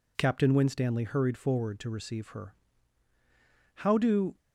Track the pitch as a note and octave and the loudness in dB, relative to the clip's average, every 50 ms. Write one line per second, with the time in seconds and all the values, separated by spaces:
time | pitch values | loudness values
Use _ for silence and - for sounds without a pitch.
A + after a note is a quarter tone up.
0 | _ _ _ - - C3+ B2 - D3 C3+ C3+ C#3 C#3 C3+ - - B2+ B2 A#2 A#2 | _ _ _ -2 0 0 2 2 2 4 4 4 2 2 0 -2 -2 -2 -2 -2
1 | A#2 G#2 - C#3+ C3 B2+ A#2+ - - C#3 C3 B2 A2+ G#2+ G#2 G#2 - A#2 A2 G#2+ | -4 -2 -2 0 0 0 -2 -2 -2 -2 -2 -2 -2 -6 -8 -8 -8 -8 -8 -8
2 | - - A#2+ A2 G#2+ - - G#2+ G2 G2 _ _ _ _ _ _ _ _ _ _ | -8 -8 -8 -8 -10 -10 -14 -14 -14 -14 _ _ _ _ _ _ _ _ _ _
3 | _ _ _ _ _ _ _ _ _ _ _ _ _ _ _ - - G3 G#3+ A3+ | _ _ _ _ _ _ _ _ _ _ _ _ _ _ _ -2 2 2 4 4
4 | A3+ A#3 G#3 G3+ G3 F3 - _ _ _ | 4 4 4 2 2 -2 -4 _ _ _